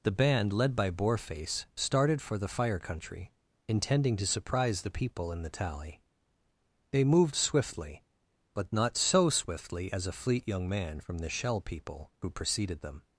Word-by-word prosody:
The 110 - +2
band 125 -2 +3
led 125 +6 +2
by 100 -4 +1
Boarface 90 -4 -2
started 140 +2 +2
for 105 - -4
the 100 - -3
Fire 110 -1 -1
Country, 85 -2 -10 0.3
intending 120 +4 +2
to 100 -1 -3
surprise 110 0 +1
the 105 - -6
people 90 -7 -5
in 85 - -7
the 80 - -7
tally. 80 -4 -8 0.9
They 135 0 +4
moved 155 +1 +6
swiftly, - - 0 0.5
but 100 -2 -5
not 110 +1 +1
so 180 +5 +6
swiftly 90 - -2
as 95 -1 -3
a 90 - -4
fleet 125 +3 -1
young 95 -4 -3
man 90 -7 -4
from 85 +1 -9
the 80 -1 -6
Shell 120 +1 -1
People 85 -2 -12
who - - -5
preceded 90 -7 -2
them. 75 0 -13
105 Hz, 170 wpm, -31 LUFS, 90-125 Hz, 0.9 s, moved